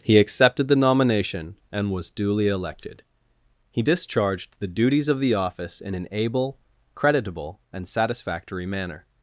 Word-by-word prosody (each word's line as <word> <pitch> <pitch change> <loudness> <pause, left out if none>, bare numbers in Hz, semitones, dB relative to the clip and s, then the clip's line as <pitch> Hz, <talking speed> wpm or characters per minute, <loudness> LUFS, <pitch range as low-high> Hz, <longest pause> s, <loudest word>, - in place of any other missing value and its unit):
He 110 -2 +7
accepted 125 +6 +5
the 145 - +6
nomination 120 - +2 0.2
and 100 -1 -2
was 90 -2 -5
duly 105 0 0
elected. 90 -6 -5 0.7
He 115 - -2
discharged 110 - 0
the 100 - -5
duties 130 +11 +2
of 140 -2 +2
the 130 -4 +3
office 90 -3 -4
in 100 -1 -7
an 90 -1 -7
able, 130 +6 -2 0.4
creditable 105 - 0
and 90 -2 -9
satisfactory 95 -5 -3
manner. 95 -1 -6
105 Hz, 145 wpm, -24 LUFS, 95-130 Hz, 0.7 s, He